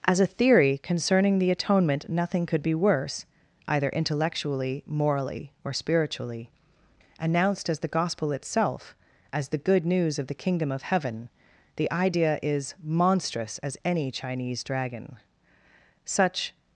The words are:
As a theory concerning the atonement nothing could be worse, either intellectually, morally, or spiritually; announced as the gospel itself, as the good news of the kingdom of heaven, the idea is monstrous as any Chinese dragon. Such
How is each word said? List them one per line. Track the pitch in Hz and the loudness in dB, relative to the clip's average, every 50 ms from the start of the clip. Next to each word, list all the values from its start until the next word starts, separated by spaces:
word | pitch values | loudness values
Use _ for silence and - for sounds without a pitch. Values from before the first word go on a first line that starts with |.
| - | 2
As | - 185 175 | 2 4 4
a | 196 | 4
theory | 175 - - 240 262 254 185 143 139 139 139 | 2 2 2 6 8 8 8 8 6 2 -2
concerning | - - 175 170 - - 190 190 196 202 196 190 | -2 -2 -2 -2 2 2 4 4 4 4 4 4
the | 185 180 | 4 2
atonement | 180 - - - 202 190 180 151 139 147 - - | 2 0 2 2 4 4 4 4 2 0 -2 -2
nothing | 165 170 175 - - 175 170 | -2 -2 0 0 -2 -2 0
could | - 170 156 143 | 0 -2 0 0
be | 160 160 | 0 0
worse, | 160 180 214 170 131 147 151 - - - _ _ _ _ _ _ _ _ | 2 2 2 2 2 0 -6 -8 -12 -12 _ _ _ _ _ _ _ _
either | - 151 147 139 135 | -2 0 0 0 0
intellectually, | - 160 160 - 156 147 156 170 - - - 147 143 131 131 131 131 139 _ | 0 -2 -2 0 0 0 -2 -2 -4 -6 -4 -4 -2 -2 -2 -4 -4 -6 _
morally, | - 151 151 147 151 143 139 135 135 - 117 147 139 _ _ _ | -6 -2 0 0 2 0 0 -2 -4 -6 -8 -10 -12 _ _ _
or | 139 131 | -8 -8
spiritually; | - - - 165 165 156 143 - - 127 120 117 117 120 - _ _ _ _ _ _ _ _ _ _ _ _ _ - | -6 -2 0 0 0 0 0 -4 -8 -8 -8 -8 -10 -12 -14 _ _ _ _ _ _ _ _ _ _ _ _ _ -4
announced | 156 165 165 175 180 202 196 - - - | -2 0 2 2 2 2 0 -2 -2 -4
as | 160 - | -4 -2
the | - | -4
gospel | 147 - 165 175 170 - - 160 147 | -2 -2 -2 -2 -2 -4 -4 -2 -4
itself, | 143 - - - - 226 208 143 127 123 - - - _ _ _ _ _ _ _ | -4 -4 -6 -2 0 0 0 0 -2 -6 -12 -20 -20 _ _ _ _ _ _ _
as | - 151 135 - | -4 -4 -2 -2
the | - 143 | -4 -2
good | - - 196 185 156 | 2 2 2 4 4
news | 170 180 185 175 160 143 | 2 2 2 2 0 0
of | - 135 | -2 -4
the | 135 143 | -6 -8
kingdom | - - 190 180 170 160 139 | -4 -2 0 0 0 0 -2
of | 135 131 | -4 -6
heaven, | - - 190 180 143 127 113 110 117 120 _ _ _ _ _ _ _ _ _ | -2 -2 -2 0 0 -2 -6 -6 -10 -14 _ _ _ _ _ _ _ _ _
the | - 156 - | -2 -2 -2
idea | - 170 185 190 165 175 165 156 151 - | 0 0 0 0 2 2 2 2 0 0
is | - 147 147 143 139 - - - 156 | 0 -2 -2 -2 -4 -6 -14 -12 -6
monstrous | 156 160 170 175 185 190 185 - - - 117 113 104 - - | -2 0 2 4 4 4 2 0 -4 -6 -6 -6 -6 -8 -8
as | - 143 - - _ | -8 -8 -10 -6 _
any | 175 175 170 143 131 | -2 -2 -2 -2 -4
Chinese | - - - 127 127 127 127 123 123 123 - | -6 -6 -6 -6 -6 -4 -4 -4 -6 -6 -6
dragon. | - 135 131 131 127 120 113 - - 117 107 _ _ _ _ _ _ _ _ _ _ _ _ _ _ _ _ _ | -4 -4 -4 -4 -4 -8 -10 -12 -14 -16 -20 _ _ _ _ _ _ _ _ _ _ _ _ _ _ _ _ _
Such | - - - 190 180 - - - - _ _ _ _ _ | -4 2 2 2 2 2 -4 -8 -8 _ _ _ _ _